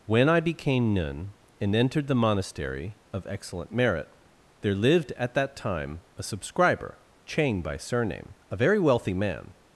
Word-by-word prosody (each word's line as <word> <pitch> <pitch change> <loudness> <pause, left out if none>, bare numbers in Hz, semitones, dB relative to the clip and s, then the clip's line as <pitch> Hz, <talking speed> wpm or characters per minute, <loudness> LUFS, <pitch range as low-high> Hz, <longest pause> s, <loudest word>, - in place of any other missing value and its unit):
When 115 +5 +5
I 165 +1 +7
became 140 -9 +1
nun 90 +3 -5 0.2
and 105 0 0
entered 130 +5 +2
the 140 - +2
monastery 100 - -1 0.2
of 95 -3 -7
Excellent - - -9
Merit, 115 -5 +1 0.5
there 105 -2 +1
lived, 135 - +4
at 125 0 -4
that 135 -1 0
time, 80 - -5 0.2
a - - -9
subscriber, - - 0 0.3
Chang 135 - +1
by 80 -4 -6
surname, 120 -6 -4 0.2
a - - -6
very 210 +2 +4
wealthy 120 - +3
man. 95 -1 -4
110 Hz, 155 wpm, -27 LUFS, 95-135 Hz, 0.5 s, I